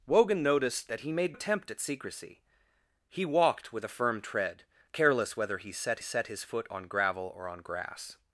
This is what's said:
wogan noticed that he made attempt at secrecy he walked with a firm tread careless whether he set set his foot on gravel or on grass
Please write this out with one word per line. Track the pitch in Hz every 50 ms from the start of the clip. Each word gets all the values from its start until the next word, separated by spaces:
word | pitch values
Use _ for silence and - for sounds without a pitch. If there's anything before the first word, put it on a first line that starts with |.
| _
wogan | - 151 208 233 196 208 180
noticed | 147 143 147 143 135 123 - - -
that | - 113 113
he | - 151
made | 160 165 180 175
attempt | 143 - - 190 214 196 - -
at | 214 -
secrecy | - - 143 131 - 98 - - - - - _ _ _ _ _ _ _ _ _ _ _ _ _ _
he | _ - 180 190
walked | 151 143 170 170 151 - - - -
with | - 110 104
a | 107 -
firm | - 123 120 113 107
tread | - - - 110 98 87 87 - - _ _ _ _ _
careless | - - 156 147 135 120 107 - -
whether | 117 107 101 101
he | 92 - 104
set | 90 - - 120 113 -
set | - - - 120 113
his | - 107 -
foot | - - - 113 110 -
on | 101 95 92
gravel | 87 - 98 98 95 92 92 92 90 87
or | 90 92 90
on | 87 87
grass | 85 - 87 87 - - - - - - - _ _ _